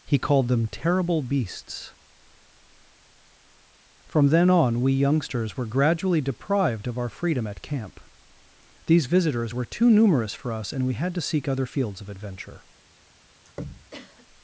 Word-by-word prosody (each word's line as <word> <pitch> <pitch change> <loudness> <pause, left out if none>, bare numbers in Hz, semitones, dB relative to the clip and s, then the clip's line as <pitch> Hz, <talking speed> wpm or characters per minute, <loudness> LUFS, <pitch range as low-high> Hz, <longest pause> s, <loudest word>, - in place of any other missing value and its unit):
He 145 - +2
called 135 -2 +2
them 120 -2 +1
terrible 170 +4 0
beasts. 130 -7 -5 2.1
From 145 -2 +3
then 170 +5 +5
on 130 -10 +3
we 135 +1 +2
youngsters 135 -5 0
were 125 - -4
gradually 160 - +1
deprived 135 - -2
of 120 0 -5
our 120 -1 -3
freedom 130 -2 -3
at 100 -4 -10
camp. 125 -10 -8 0.9
These 165 -2 +5
visitors 125 -8 0
were 125 0 -4
too 235 - +2
numerous 185 - +4
for 120 - -7
us 110 -2 -6
and 130 -2 -2
we 130 - -1
had 175 +7 -4
to 175 - -3
seek 150 -2 -2
other 135 -1 -1
fields 125 -7 -4
of 100 - -14
adventure. 100 -1 -12
135 Hz, 140 wpm, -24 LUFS, 115-165 Hz, 2.1 s, then